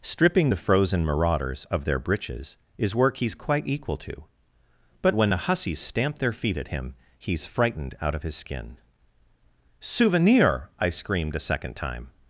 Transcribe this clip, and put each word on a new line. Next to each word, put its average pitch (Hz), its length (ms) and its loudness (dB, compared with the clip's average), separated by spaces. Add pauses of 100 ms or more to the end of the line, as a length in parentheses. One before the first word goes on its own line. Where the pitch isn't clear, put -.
Stripping 170 460 2
the 104 80 4
frozen 92 480 2
marauders 76 640 0
of 76 180 -4
their 71 160 0
breeches 67 560 -4 (220)
is 107 180 0
work 127 220 2
he's 113 180 -2
quite - 320 -2
equal 135 300 -4
to, - 260 -12 (800)
but 190 120 4
when 107 160 4
the - 200 0
hussies 170 320 0
stamp 139 400 -4
their 123 120 0
feet 104 240 -2
at 67 120 -6
him 65 260 -6 (240)
he's - 280 -4
frightened 78 560 -2
out 73 120 -2
of 76 80 -6
his 78 140 -6
skin.' 60 400 -8 (1040)
'Souvenir!' 175 880 4 (100)
I 90 120 0
screamed 82 440 -2
a 80 60 -2
second - 360 -2
time. 60 340 -8 (200)